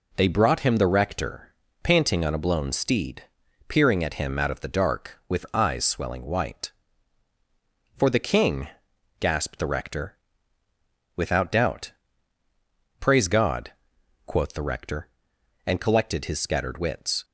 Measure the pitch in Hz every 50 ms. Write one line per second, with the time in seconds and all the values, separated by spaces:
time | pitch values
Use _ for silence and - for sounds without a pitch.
0 | _ _ _ - 95 95 80 101 107 120 160 - - 135 117 107 101 90 92 101
1 | 101 - - - 73 - - - - _ _ _ _ _ _ _ _ - 175 170
2 | 147 - - 85 82 76 78 78 78 87 87 78 71 69 67 - - - 135 104
3 | 73 65 65 - - _ _ _ _ _ _ _ _ - - 151 147 131 104 90
4 | 82 73 - - 73 67 67 71 71 71 67 - - 67 - 92 95 80 58 -
5 | _ - - _ _ _ 90 87 - - - 110 110 82 64 62 - - - -
6 | 71 60 62 64 62 67 85 92 80 60 - _ - - _ _ _ _ _ _
7 | _ _ _ _ _ _ _ _ _ _ _ _ _ _ _ _ _ _ _ -
8 | 139 135 120 120 - - - 208 214 117 76 67 69 - - _ _ _ _ _
9 | _ _ _ _ - 87 80 - - - - - 82 71 69 67 - - - 76
10 | 73 - _ _ _ _ _ _ _ _ _ _ _ _ _ _ _ _ _ _
11 | _ _ _ - 85 - 92 90 92 - - 110 123 95 - - - - _ _
12 | _ _ _ _ _ _ _ _ _ _ _ _ _ _ _ _ _ _ _ _
13 | - 139 135 135 101 90 95 110 110 82 64 60 58 - _ _ _ _ _ _
14 | _ _ _ _ _ - - 87 73 - - - 73 71 64 - - - 73 76
15 | - _ _ _ _ _ _ _ _ _ _ _ _ 92 90 87 - 113 110 113
16 | - - - 78 69 - 80 - - - 80 69 65 64 - 78 85 80 65 -
17 | _ - - - - _